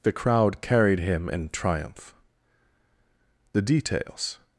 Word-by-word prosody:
The - - +3
crowd 110 -5 +2
carried 105 -6 +4
him 85 -1 -2
in 80 -3 -5
triumph! - - -5 1.4
The 105 - +1
details 145 +7 -2
100 Hz, 105 wpm, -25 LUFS, 90-115 Hz, 1.4 s, carried